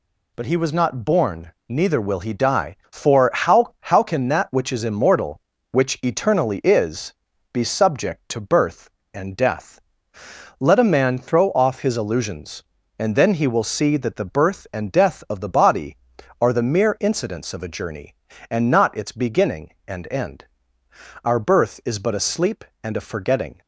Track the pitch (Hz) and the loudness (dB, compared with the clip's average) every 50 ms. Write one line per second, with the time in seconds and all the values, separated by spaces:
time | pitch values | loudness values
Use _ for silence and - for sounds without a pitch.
0 | _ _ _ _ _ _ _ - 120 113 170 170 165 151 143 175 170 - - 127 | _ _ _ _ _ _ _ -10 -4 -2 -2 0 0 -2 0 0 0 0 -2 -4
1 | 101 151 156 180 151 104 85 82 82 82 _ _ _ _ 120 143 180 196 156 123 | -2 2 2 2 2 0 -2 -8 -12 -16 _ _ _ _ -2 0 0 2 0 0
2 | 101 98 98 90 87 113 107 - 131 131 135 110 76 76 - _ _ _ - - | 0 -2 -4 -2 -4 -6 -2 0 0 2 2 0 -2 -4 -12 _ _ _ -20 0
3 | - 151 139 135 127 120 - - - 170 185 233 233 - _ _ - - 175 196 | 2 4 6 6 6 4 2 -2 2 4 4 4 4 0 _ _ -2 2 2 2
4 | - - 170 143 127 123 147 175 208 - - 131 127 - 131 113 107 113 104 104 | 2 2 -2 -2 -2 0 -2 -2 -2 0 -2 -2 -2 -2 -6 -4 -4 -4 -2 0
5 | 123 180 196 139 95 76 73 - _ _ _ _ _ _ - 123 135 - - - | 2 2 2 2 0 -6 -8 -14 _ _ _ _ _ _ 0 2 2 2 -2 -4
6 | - 123 110 - - 214 214 185 131 110 101 - - 175 202 139 92 80 - - | -4 -4 -4 -2 0 0 2 2 0 -2 -4 0 2 2 4 4 2 -2 -6 -12
7 | - - _ _ _ _ _ _ _ _ - 123 117 - - - 196 190 151 120 | -14 -16 _ _ _ _ _ _ _ _ -4 -4 -4 -4 0 2 2 2 2 -2
8 | - 92 - _ _ _ - 120 101 - 165 170 104 85 - - - _ _ _ | -6 -8 -8 _ _ _ -12 -12 -2 2 2 2 2 0 -4 -12 -20 _ _ _
9 | _ _ - 101 95 98 92 - 127 123 85 76 - - - _ _ _ _ _ | _ _ -14 -10 -10 -10 -2 0 0 0 0 -2 -12 -20 -20 _ _ _ _ _
10 | _ _ _ - - - - - - - _ _ 131 143 196 240 240 208 165 139 | _ _ _ -20 -20 -20 -20 -20 -20 -20 _ _ 4 4 6 6 6 4 4 4
11 | 135 127 127 127 - - - 165 190 196 - - 127 131 127 - - 135 117 117 | 2 2 0 -4 -4 0 2 2 2 2 2 2 2 2 0 -2 -2 -2 -2 -2
12 | 107 104 113 127 113 104 87 76 - - - - _ _ _ _ _ _ _ - | -2 -2 -2 -2 -2 -4 -8 -10 -14 -16 -18 -20 _ _ _ _ _ _ _ -6
13 | 107 110 104 131 156 208 196 147 156 131 113 117 110 - - - 151 147 147 147 | -4 0 4 4 4 4 4 0 0 0 0 0 -2 -2 -4 -2 0 0 0 0
14 | 127 117 - - 104 92 _ 139 151 180 196 - - - - 110 107 95 - 175 | -2 -6 -6 -6 -10 -4 _ 0 0 0 0 -6 -12 -8 -6 -6 -6 0 2 4
15 | 196 185 - - - _ 107 95 101 95 82 135 180 196 131 95 76 71 - _ | 4 4 0 -6 -10 _ -8 -8 -8 -2 2 4 4 4 2 0 -6 -8 -14 _
16 | _ _ _ - - - - _ 117 123 117 120 117 123 151 185 208 220 - _ | _ _ _ -20 -20 -20 -4 _ 0 2 2 2 0 0 0 2 0 0 0 _
17 | - 208 214 - - 98 90 78 76 - - 87 90 87 - - 95 85 76 76 | -2 -2 -2 -2 -6 -8 -10 -10 -10 -12 -10 -10 -10 -10 -8 -8 -8 -8 -8 -12
18 | 71 - _ _ _ _ - - - _ 117 117 117 120 143 190 196 - - 110 | -16 -18 _ _ _ _ -20 -20 -12 _ -2 0 0 2 4 2 2 2 -2 -8
19 | 104 - - 113 123 120 110 175 196 156 90 78 78 - _ _ _ - 95 92 | -10 -10 -6 -4 -4 -2 0 0 0 0 -2 -8 -12 -18 _ _ _ -12 -10 -10
20 | 82 - - 135 113 76 69 67 - _ _ _ _ _ _ _ _ _ _ - | -10 -8 -6 -6 -6 -8 -10 -18 -20 _ _ _ _ _ _ _ _ _ _ -20
21 | - - - - - 117 120 117 104 - 190 180 120 101 - - _ 123 110 104 | -20 -20 -20 -6 -2 0 0 0 2 4 4 4 4 2 -4 -10 _ -8 -8 -4
22 | 98 117 101 - - - - - 170 208 220 _ - _ _ _ - 110 107 104 | -4 -4 -4 -4 -4 -6 -2 -2 -2 -2 -2 _ -16 _ _ _ -10 -6 -6 -6
23 | - - - 107 95 120 135 123 90 69 58 _ _ | -8 -6 -10 -6 0 0 0 0 0 -8 -10 _ _